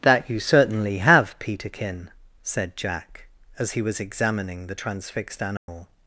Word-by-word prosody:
"That 130 -2 +6
you 110 - -2
certainly 110 -8 +4
have, 95 - +7
Peterkin," 95 -3 -8 0.3
said - - -4
Jack - - -7 0.3
as - - -2
he 115 - -2
was 110 0 -3
examining 100 -3 -3
the 95 - -8
transfixed 100 -1 -8
animal. 95 -3 -8
100 Hz, 140 wpm, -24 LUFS, 95-110 Hz, 0.3 s, have